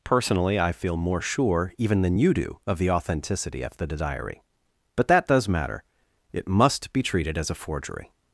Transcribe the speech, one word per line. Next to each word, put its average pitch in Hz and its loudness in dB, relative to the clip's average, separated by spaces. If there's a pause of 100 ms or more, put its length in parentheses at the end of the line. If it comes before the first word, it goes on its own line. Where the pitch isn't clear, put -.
Personally 101 2
I 87 2
feel 87 -4
more 87 0
sure 90 0
even 104 2
than 90 2
you 160 4
do 90 -2
of 95 -2
the 90 2
authenticity 85 -2
of - -10
the 87 -4
Diary. 73 -6 (540)
But - 2
that 175 4
does 131 4
matter; 73 -2 (480)
it - -6
must 110 2
be 135 0
treated 80 -2
as 80 -4
a 90 -4
forgery." - -8 (220)